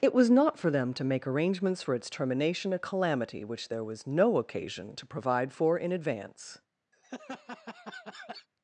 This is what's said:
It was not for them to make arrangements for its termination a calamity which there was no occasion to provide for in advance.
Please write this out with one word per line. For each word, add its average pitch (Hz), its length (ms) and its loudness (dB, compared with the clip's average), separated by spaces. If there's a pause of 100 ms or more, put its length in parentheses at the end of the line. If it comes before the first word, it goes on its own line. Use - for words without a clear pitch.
It - 140 4
was 240 160 8
not 285 260 6
for 170 140 2
them 127 240 0
to - 80 -4
make 131 240 0
arrangements 180 560 0
for 139 120 -2
its 120 160 -2
termination 151 640 0
a 175 60 -2
calamity 151 640 -2
which 110 240 -8
there 113 160 -6
was 110 240 -8
no 175 300 4
occasion - 580 -4
to - 140 -16
provide 127 480 -2
for 165 240 2
in 175 160 -2
advance. 139 640 -6 (2000)